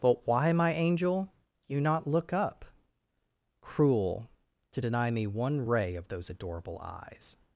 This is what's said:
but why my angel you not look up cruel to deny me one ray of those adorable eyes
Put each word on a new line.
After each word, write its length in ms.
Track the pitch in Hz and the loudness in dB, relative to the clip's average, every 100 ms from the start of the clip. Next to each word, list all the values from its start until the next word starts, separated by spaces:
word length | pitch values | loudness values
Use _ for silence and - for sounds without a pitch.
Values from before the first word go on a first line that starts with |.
but 260 | 123 120 - | 4 2 2
why 240 | 120 160 | 2 4
my 220 | 170 170 | 4 2
angel 580 | 160 170 170 180 185 190 _ _ _ - | 2 2 2 2 0 -4 _ _ _ -4
you 120 | 139 | 0
not 280 | 151 160 143 | 2 0 2
look 260 | 160 170 | 0 2
up 320 | 180 185 - - _ _ _ _ _ _ _ _ _ | 0 -2 -4 -20 _ _ _ _ _ _ _ _ _
cruel 640 | - - 147 120 95 92 117 _ _ _ _ | -8 2 4 4 0 -4 -8 _ _ _ _
to 100 | - | -6
deny 300 | 123 120 120 | -2 0 0
me 160 | 113 107 | 0 -2
one 420 | 104 127 147 117 | -2 -2 -2 0
ray 300 | 117 92 87 | 0 0 -4
of 120 | 87 | -8
those 220 | 92 85 | -8 -8
adorable 500 | 87 90 85 87 85 | -8 -8 -8 -8 -10
eyes 580 | 85 90 - - - - _ | -10 -12 -16 -10 -10 -10 _